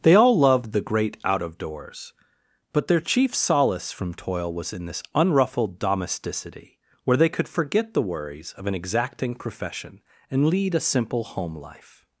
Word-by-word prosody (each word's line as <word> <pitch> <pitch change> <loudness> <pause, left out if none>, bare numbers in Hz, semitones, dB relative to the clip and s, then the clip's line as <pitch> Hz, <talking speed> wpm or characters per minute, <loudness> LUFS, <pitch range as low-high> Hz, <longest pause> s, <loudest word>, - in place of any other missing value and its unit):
They 165 +3 +9
all 240 +2 +8
loved 130 -6 +4
the 105 - +1
great 110 +1 -1
out 95 -2 +1
of 85 0 -9
doors, 75 -1 -10 0.6
but 150 - +1
their 170 -2 +4
chief 250 +10 +2
solace 115 -10 +2
from 90 -3 -6
toil 90 -2 -4
was 85 0 -6
in 90 -1 -8
this 85 - -6
unruffled 130 - +2
domesticity 95 -2 -4 0.2
where 125 - +4
they 165 +2 +6
could - - -2
forget 210 +8 -1
the - - +3
worries 80 - -7
of 95 - -12
an 100 -1 -1
exacting 120 +7 -2
profession - - -8 0.3
and 135 +3 +3
lead 190 +3 +1
a 165 - +3
simple 120 -4 0
home 85 -7 -6
life. 75 -1 -17
115 Hz, 170 wpm, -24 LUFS, -, 0.6 s, They